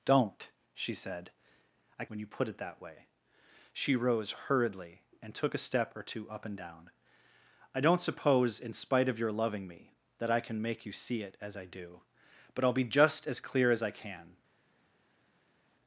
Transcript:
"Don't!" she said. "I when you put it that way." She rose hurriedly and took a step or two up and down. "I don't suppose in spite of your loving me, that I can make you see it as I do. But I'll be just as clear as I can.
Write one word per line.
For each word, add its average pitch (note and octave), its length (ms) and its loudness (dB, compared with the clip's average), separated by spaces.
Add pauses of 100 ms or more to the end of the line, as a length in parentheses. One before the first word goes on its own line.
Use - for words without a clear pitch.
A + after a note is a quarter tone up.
"Don't!" C3 460 4 (240)
she - 220 -6
said. F2+ 340 -8 (680)
"I A#2 80 -6
when G#2+ 120 -10
you G#2 80 -8
put A#2 200 -2
it G#2+ 120 -10
that F2+ 200 -10
way." D#2+ 280 -16 (680)
She - 220 0
rose A#2 360 2 (160)
hurriedly G2 540 0 (220)
and A2 100 -12
took D3 220 -2
a C3+ 100 -4
step A#2+ 320 0
or G#2+ 60 -10
two - 260 -8
up G#2+ 160 -10
and G#2+ 100 -6
down. F2 360 -14 (840)
"I C3 80 0
don't E3+ 200 6
suppose B2+ 580 4
in A2+ 140 -8
spite B2+ 360 2
of A#2 80 -2
your A2+ 140 0
loving G#2 360 -2
me, E2+ 260 -18 (260)
that A#2 100 -2
I A#2 100 4
can A2+ 220 -4
make A2+ 240 -4
you G#2 60 -8
see A2+ 320 -4
it G2 180 -12
as G#2 160 -10
I F#2+ 80 -10
do. F2+ 380 -14 (500)
But - 100 0
I'll B2+ 100 4
be B2+ 100 2
just C#3+ 420 4
as C3 140 -4
clear B2+ 320 2
as A2+ 100 4
I A2 80 0
can. F2 480 -12 (1500)